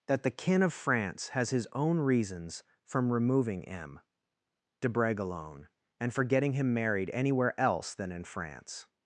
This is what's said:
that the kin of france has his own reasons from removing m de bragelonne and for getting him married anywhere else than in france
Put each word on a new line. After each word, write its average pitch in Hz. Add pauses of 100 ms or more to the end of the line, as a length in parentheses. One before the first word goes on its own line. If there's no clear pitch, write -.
that -
the -
kin 185
of 175
france 113
has 127
his 123
own 160
reasons 98 (200)
from 123
removing 120
m 78 (800)
de 131
bragelonne 92 (320)
and 120
for 135
getting 131
him 131
married 107
anywhere 127
else 120
than 95
in 87
france - (180)